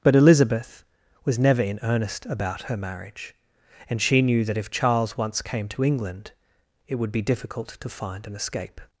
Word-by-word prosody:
But 140 -3 +7
Elizabeth 135 -5 +6 0.4
was 130 - +1
never 130 -1 +5
in 100 -2 -3
earnest 115 -3 -2
about 95 0 -5
her 120 - -5
marriage, 95 +1 -10 0.5
and 115 -3 -4
she 130 +4 +5
knew 120 -3 +3
that 110 0 -3
if 105 0 -5
Charles 115 -2 +1
once 110 -2 -2
came 110 -4 -5
to 130 +6 -3
England 110 -9 -2 0.6
it 135 - -4
would 115 -3 -3
be 115 0 -1
difficult 115 +2 -4
to - - -9
find 95 +4 -10
an 105 - -11
escape. 105 - -7
115 Hz, 180 wpm, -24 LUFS, 105-130 Hz, 0.6 s, But